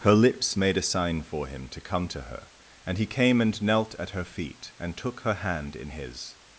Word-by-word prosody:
Her 100 - +8
lips 115 +1 +6
made 95 -1 +4
a - - +3
sign 85 -3 +1
for 75 -2 -5
him 65 -1 -11
to - - -10
come 90 0 -2
to - - -7
her, - - -13 0.4
and 95 -1 -2
he 110 - +2
came 125 +1 +5
and 110 -2 +2
knelt 110 +1 +3
at 90 +2 -6
her 95 -2 -4
feet 85 - -9
and 85 0 -6
took 125 -1 -6
her 110 -4 +1
hand 85 -8 -4
in 75 -1 -10
his. 65 -2 -10
95 Hz, 230 wpm, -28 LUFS, 80-110 Hz, 0.4 s, Her